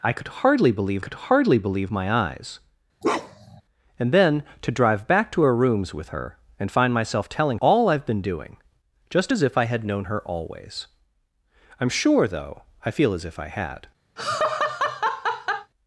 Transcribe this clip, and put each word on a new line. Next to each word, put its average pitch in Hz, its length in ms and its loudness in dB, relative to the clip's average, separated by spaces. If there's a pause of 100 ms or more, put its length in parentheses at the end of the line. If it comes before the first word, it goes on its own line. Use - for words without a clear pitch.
I 117 100 0
could - 140 -10
hardly 254 440 4
believe 98 340 -2
could - 140 -10
hardly 247 440 4
believe 95 340 -2
my 98 380 0
eyes. - 300 -16 (1400)
And 123 140 0
then 151 320 4 (180)
to - 100 -2
drive 110 360 2
back 202 240 2
to 175 100 2
her 131 140 4
rooms 117 380 0
with 73 160 -10
her 64 280 -10 (220)
and 101 120 -4
find 123 200 4
myself 113 360 -2
telling 139 320 -2
all 208 300 4
I've 147 160 0
been 107 160 -2
doing, 90 360 -6 (520)
just 185 240 0
as 226 100 2
if 131 160 2
I 120 80 4
had 113 180 -2
known 101 220 -2
her 104 180 -4
always - 640 -10 (920)
I'm 123 100 2
sure, 262 380 4
though, 73 340 -8 (240)
I 113 60 -2
feel 131 200 2
as 82 140 -4
if 80 140 -10
I 76 80 -8
had. 87 400 -8 (2000)